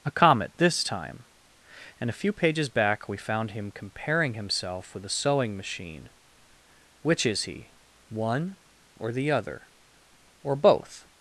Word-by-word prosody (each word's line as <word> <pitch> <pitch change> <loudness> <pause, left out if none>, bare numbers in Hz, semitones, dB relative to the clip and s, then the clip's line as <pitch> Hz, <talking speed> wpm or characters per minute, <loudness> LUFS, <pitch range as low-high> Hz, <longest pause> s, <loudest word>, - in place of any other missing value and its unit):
A 145 - -3
comet, 165 -2 +6
this 175 -1 +4
time! - - -6 0.8
And 120 - -3
a - - -4
few 200 - -1
pages 160 -6 +1
back 105 -2 +1
we 100 -2 -6
found 110 +1 -3
him 105 -2 -9
comparing 150 - -1
himself 95 -4 -4
with 100 -1 -11
a - - -12
sewing 135 -4 +1
machine. 85 -7 -9 0.9
Which - - +3
is - - +2
he, - - -11 0.4
one, 120 - -3 0.4
or 110 +1 -5
the 130 +5 -1
other, 145 - -2 0.8
or 140 - -1
both? 140 - +4
115 Hz, 145 wpm, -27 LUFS, 105-150 Hz, 0.9 s, comet